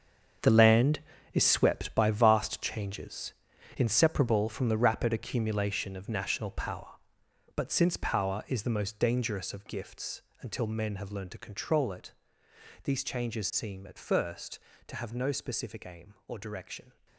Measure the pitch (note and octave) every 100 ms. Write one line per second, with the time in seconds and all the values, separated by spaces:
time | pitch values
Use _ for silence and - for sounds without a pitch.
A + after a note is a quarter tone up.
0 | _ _ _ _ - A2+ A2+ A2+ C3+ D3+
1 | - - - - - - G#2 - - -
2 | G#2+ G#2 A#2 A2 - - - A#2 G2+ F#2+
3 | - - - _ _ _ - - A#2 -
4 | D#3 - A#2+ G#2+ G#2+ - B2 A2 A#2 A2
5 | A#2+ A2+ - A#2+ A2 G#2 G2+ - G2 F#2+
6 | G2 G#2 G2 - G2+ - - F#2 - -
7 | _ _ _ _ _ - C3 - F3 -
8 | - G#2+ G2 G2 - A#2+ A#2+ A2 G2+ -
9 | A#2 B2 A#2 G2 - G2 - G2+ - -
10 | - - _ _ A2+ - A2 A2 G#2+ G2
11 | G2 G2+ F#2 F#2+ - G2+ - D#3 A#2+ F2+
12 | - _ _ _ _ - - - - C3+
13 | - B2+ A#2+ A2 G2 - G#2+ F#2+ G2 -
14 | - F#3 F2 E2+ - - _ - - B2
15 | A2+ A#2+ C3 C3+ - A#2 A2 A2 F#2 E2+
16 | G2 - - A2 G#2+ G2+ - - B2 _
17 | _